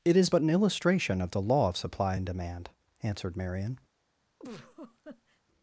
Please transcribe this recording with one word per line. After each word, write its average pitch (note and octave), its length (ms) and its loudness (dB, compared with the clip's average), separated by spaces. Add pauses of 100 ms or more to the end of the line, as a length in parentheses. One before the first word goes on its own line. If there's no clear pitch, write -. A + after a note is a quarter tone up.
"It E3+ 140 6
is F3+ 120 6
but E3 160 4
an D#3 60 2
illustration F3+ 720 2
of F2 100 -2
the G2+ 100 -2
law A2+ 280 2
of F2 80 -2
supply F#2 380 -2
and F#2+ 120 -4
demand," F2 440 -8 (320)
answered G2+ 340 -4
Marion. F#2+ 440 -6 (1800)